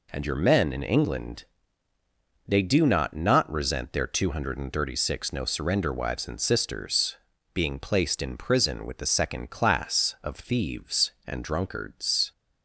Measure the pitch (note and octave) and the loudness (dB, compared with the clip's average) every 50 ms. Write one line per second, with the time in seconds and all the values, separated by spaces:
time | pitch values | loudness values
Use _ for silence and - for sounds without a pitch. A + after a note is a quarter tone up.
0 | _ _ - C#2+ C#2+ D2 C2 C2+ F2 A#2 D#3 C3+ F2+ D2 B1+ C2+ - - G2+ C#3+ | _ _ -6 -4 -4 -2 -2 2 4 4 6 6 4 2 0 -4 -2 2 2 2
1 | D#3 G2+ C#2 B1+ A#1 A#1 A#1 - - _ _ _ _ _ _ _ _ _ _ _ | 2 2 -2 -4 -6 -8 -10 -12 -16 _ _ _ _ _ _ _ _ _ _ _
2 | _ _ _ _ _ _ _ _ _ - G2 G2+ G2 F2+ B2 D#3 E3 C#3 G2 D#2+ | _ _ _ _ _ _ _ _ _ 2 2 2 4 6 4 6 6 6 6 4
3 | C#2 - - D2+ E2 G2+ B2 D#3 - - - D2+ C#2+ - D#2 C2 B1 - - D2 | 2 0 -2 0 2 4 4 4 4 2 -2 -2 0 0 -2 -2 -4 -2 -2 -2
4 | C2 - - - F#2+ F2 C#2+ D#2+ C#2 C2+ C2 C2 C#2 C2+ - D2+ D2 C2+ B1 A#1+ | -2 -2 0 0 0 0 0 -2 -4 -4 -4 -4 -6 -4 -2 -2 -2 -2 -2 -2
5 | - - D2 - - - - C#2 B1+ B1 - - D2 E2 F#2+ G2+ E2 D2+ C2 B1 | -2 -2 -2 -4 -4 -6 -4 -4 -4 -4 -4 -2 0 2 2 2 2 0 -2 0
6 | A#1+ A#1 A#1+ - - - A#1+ - - - A#2+ A2 - - A#1 G#1 - - - - | -2 -2 -2 -4 -6 -8 -6 -4 0 2 2 2 2 -2 -6 -8 -6 -2 0 0
7 | - - - _ _ _ _ _ _ _ _ F#2+ E2 C#2+ C#2 C2+ - - A2 G2 | 0 -2 -6 _ _ _ _ _ _ _ _ 0 0 0 -2 -6 -4 0 2 2
8 | F2 - - - C#2+ C2 B1+ - - - B2+ B2+ - - B1+ A1 A1 A#1 - - | 2 2 0 -4 -4 -6 -6 -8 0 2 2 2 4 0 -2 -6 -6 -8 -8 -6
9 | - - - - E2+ - - B1+ B1 - - - A#2 A2 E2+ A1+ - - - - | -2 -2 0 0 0 -2 -2 -8 -8 -8 -2 2 4 4 4 2 0 -2 -2 0
10 | - - - _ - - C#2 - - - A#2+ B2 G2 C#2+ B1 - - - - - | 0 0 -4 _ -8 -8 -8 -8 -4 -2 0 0 0 -2 -4 -8 -8 -6 0 0
11 | - - _ _ _ - - B1+ A#1 - D2+ E2 F#2+ - - A1+ G#1 G#1 - _ | 0 0 _ _ _ -8 -6 -6 -4 -2 0 -2 -2 -2 -4 -8 -8 -8 -12 _
12 | - - - - - - _ _ _ _ _ _ | -4 -2 0 0 -2 -4 _ _ _ _ _ _